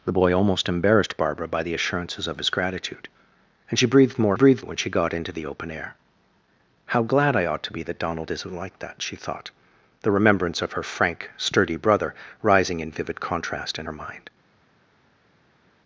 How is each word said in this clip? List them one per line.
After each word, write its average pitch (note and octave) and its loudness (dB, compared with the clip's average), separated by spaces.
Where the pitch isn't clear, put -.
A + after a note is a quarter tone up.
The - -4
boy F2+ 4
almost F#2+ 2
embarrassed F#2 2
Barbara D#2+ -2
by E2 -2
the E2+ -4
assurances F2 -6
of D#2+ -8
his D#2 -2
gratitude, - -4
and A#2+ 0
she B2+ 4
breathed B2+ 6
more G#2 2
breathed B2+ 6
when E2 -10
she - -6
got F#2 0
into E2+ -4
the E2 -8
open C#2+ -8
air. D2+ -12
"How A#2+ 2
glad C3+ 2
I F#2 2
ought D#2 -2
to - -10
be E2 -8
that E2 -8
Donald E2 -4
isn't F2+ -8
like F2+ -12
that," - -12
she - -8
thought, - -10
the G#2 2
remembrance G2 4
of E2+ -6
her E2+ -4
frank, - -4
sturdy E2 0
brother F#2 2
rising F#2 4
in D#2 -8
vivid D#2+ -8
contrast - -6
in D#2+ -8
her D#2+ -8
mind. - -14